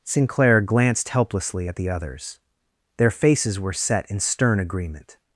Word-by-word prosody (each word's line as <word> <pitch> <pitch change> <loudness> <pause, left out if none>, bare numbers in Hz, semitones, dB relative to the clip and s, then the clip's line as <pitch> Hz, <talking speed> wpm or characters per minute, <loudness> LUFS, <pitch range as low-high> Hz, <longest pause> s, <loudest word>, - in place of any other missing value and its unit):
Sinclair 130 -4 +3
glanced 115 +3 +1
helplessly 95 -7 -3
at 90 - -9
the 95 -1 -5
others. 85 -8 -9 0.6
Their 115 -1 +4
faces 125 -8 +1
were 95 -1 -5
set 75 - -1
in 100 - -6
stern 115 +1 +1
agreement. 85 -4 -8
100 Hz, 145 wpm, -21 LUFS, 90-120 Hz, 0.6 s, Their